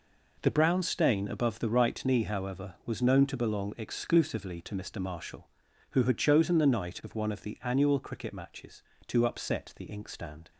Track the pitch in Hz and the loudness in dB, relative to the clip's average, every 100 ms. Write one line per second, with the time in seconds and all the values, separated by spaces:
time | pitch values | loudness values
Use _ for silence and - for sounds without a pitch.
0 | _ _ _ _ 127 - 160 180 180 - | _ _ _ _ 0 4 4 2 -2 2
1 | 156 101 101 104 120 104 113 120 120 - | 2 2 -2 -2 -2 0 0 2 2 0
2 | 131 127 92 104 95 92 95 - - 110 | 0 2 2 -2 -4 -6 -10 -10 -6 0
3 | 127 135 139 117 117 104 101 - 107 - | 4 4 4 2 -2 -2 -4 -6 -8 -8
4 | - 170 147 107 98 87 - 98 - 104 | 2 2 2 -4 -6 -8 -6 -8 -6 -6
5 | 95 85 - - - _ _ _ _ 135 | -4 -6 -10 -14 -16 _ _ _ _ 2
6 | 117 120 - 147 165 170 147 117 87 - | 2 2 4 4 6 4 4 2 -2 -8
7 | 110 110 107 104 104 - 123 131 143 139 | -8 -2 -2 -2 -6 -6 -2 2 2 2
8 | - - - 95 85 - - - _ _ | -2 -8 -8 -8 -12 -14 -18 -20 _ _
9 | - 120 117 - - 107 - - 87 104 | -2 0 0 -2 -4 -4 -4 -14 -8 -8
10 | - - 80 78 82 | -10 -10 -10 -10 -16